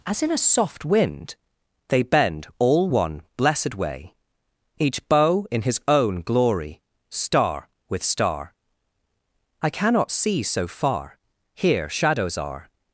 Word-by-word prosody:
"As 205 - -3
in 310 - 0
a 320 - 0
soft 230 - +3
wind, 155 - 0 0.5
they 130 -1 +3
Bend 80 -11 +1
all 150 +10 +4
one 80 - -1
blessed - - +1
way, 65 -4 -7 0.6
Each 145 -5 -1
bow 160 +7 +4
in 115 -2 -2
his 125 -2 0
own 115 -12 +3
glory, 110 -9 0 0.3
star - - 0 0.2
with - - -4
star." - - -1 1.1
"I 155 - +1
cannot 215 +7 +1
see 205 -6 0
so 90 -2 -2
far, - - -4 0.4
Here - - 0
shadows - - 0
are." 70 -1 -8
130 Hz, 130 wpm, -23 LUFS, -, 1.1 s, all